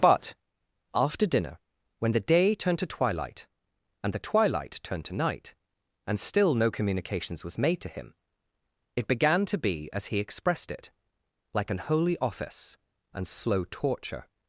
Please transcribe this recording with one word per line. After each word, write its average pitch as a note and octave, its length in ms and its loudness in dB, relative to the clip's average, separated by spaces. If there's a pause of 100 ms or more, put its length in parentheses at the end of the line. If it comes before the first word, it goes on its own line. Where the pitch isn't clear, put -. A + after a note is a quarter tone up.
But, - 320 4 (600)
after D3 320 2
dinner, F2+ 320 0 (400)
when A#2 120 2
the A#2 80 2
day F3+ 360 4
turned F3 240 -2
to F3 80 -4
twilight, F2 600 -4 (560)
and G2+ 100 0
the G2 60 -2
twilight C3+ 600 0
turned F2 240 -4
to - 80 -8
night, A#2+ 400 -4 (540)
and G2+ 120 0
still F#3+ 360 4
no A2+ 160 4
communications F#2+ 760 -2
was F2 160 -6
made E3 220 0
to - 80 -8
him, A#1 260 -12 (800)
it A#2+ 140 -2
began D3+ 380 4
to F#3+ 120 -2
be E2 340 -2
as G2+ 140 -2
he G#2 120 0
expressed - 520 -2
it, - 200 -10 (640)
'like G#2 180 -2
an F#2+ 80 0
Holy E3 400 0
Office - 580 -6 (360)
and F#2 160 -6
slow G2 420 0
torture. - 560 -6 (220)